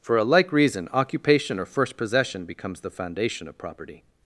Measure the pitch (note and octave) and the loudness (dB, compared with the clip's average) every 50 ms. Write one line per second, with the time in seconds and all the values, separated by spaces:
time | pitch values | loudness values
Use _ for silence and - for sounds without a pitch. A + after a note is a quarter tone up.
0 | _ - A#2 A2+ G#2+ A#2+ D#3 F#3 F3+ F#3 D3+ D3 D3 C3 - F#2+ E2+ - - C3 | _ 2 2 2 4 6 4 4 4 4 4 4 4 4 2 -2 -8 -2 -2 -2
1 | C3 - - C#3+ - D3 D3 C#3 - - B2 F#2+ F2+ - - - C3 - - - | -2 0 -4 -2 4 4 4 4 4 -2 -4 -4 -6 -4 -2 -2 -2 -2 -2 -6
2 | A#2 G#2 A2+ C3 B2+ - - F#2+ F2 E2+ E2+ - - G2 F2 - - F#2 - - | -4 0 2 0 0 0 -6 -10 -10 -10 -12 -10 -10 -10 -10 -8 -10 -12 -8 -8
3 | F#2 F2 E2+ F#2 A2 A#2 - - E2+ D#2 - - - E2+ - - D#2+ D#2 F2 - | -8 -6 -4 -2 -2 -2 -2 -6 -12 -14 -14 -12 -12 -12 -12 -12 -16 -16 -16 -20
4 | _ _ _ _ _ | _ _ _ _ _